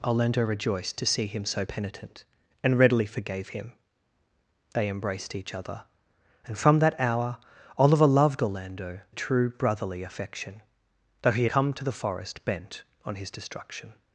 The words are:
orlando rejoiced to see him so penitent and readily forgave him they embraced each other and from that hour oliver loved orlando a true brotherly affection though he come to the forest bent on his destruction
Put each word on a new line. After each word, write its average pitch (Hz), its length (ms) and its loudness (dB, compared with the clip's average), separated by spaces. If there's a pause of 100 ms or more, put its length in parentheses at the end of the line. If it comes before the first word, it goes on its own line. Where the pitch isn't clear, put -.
orlando 120 380 2
rejoiced 104 560 -2
to - 80 -6
see 110 220 -2
him 104 180 -6
so - 180 -4
penitent - 600 -8 (400)
and 127 160 2
readily 120 260 8
forgave 98 440 -8
him 110 240 -10 (1000)
they 107 140 0
embraced 98 480 -6
each - 180 -10
other 98 300 -10 (600)
and 110 120 -8
from 151 220 6
that 156 200 2
hour 120 380 0 (400)
oliver 147 300 8
loved 135 340 4
orlando 95 680 -6
a - 40 -20
true 123 360 0
brotherly 107 540 -2
affection 98 580 -12 (640)
though 127 80 6
he 117 160 2
come 135 260 2
to 131 120 -8
the 131 60 -2
forest 98 520 -6
bent 95 400 -6 (220)
on 110 100 -6
his 98 160 -10
destruction - 600 -14 (220)